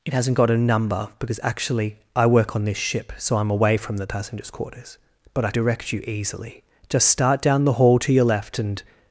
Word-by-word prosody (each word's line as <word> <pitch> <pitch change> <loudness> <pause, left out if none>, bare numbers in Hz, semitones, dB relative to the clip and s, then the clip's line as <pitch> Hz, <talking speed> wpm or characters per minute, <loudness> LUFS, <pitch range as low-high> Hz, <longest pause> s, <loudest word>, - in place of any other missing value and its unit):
"It - - -8
hasn't 125 0 0
got 120 -2 +4
a 115 - +3
number 110 -4 0
because 120 -4 -6
actually 115 -3 -3 0.2
I 120 -2 +4
work 115 -2 +3
on 105 -2 -2
this 105 -2 -3
ship - - -4
so - - -1
I'm 105 0 -1
away 110 +1 +3
from 110 0 -8
the 95 -1 -7
passengers' 100 +1 -9
quarters. - - -12 0.4
But - - -1
I - - -2
direct 120 0 -2
you 105 - -4
easily. 105 -2 -8 0.2
Just - - +5
start 135 +2 +3
down 140 -1 +2
the 140 -3 +3
hall 125 0 +6
to 135 - 0
your 130 -2 +5
left 105 -1 -2
and 100 -4 -5
115 Hz, 220 wpm, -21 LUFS, 105-125 Hz, 0.4 s, hall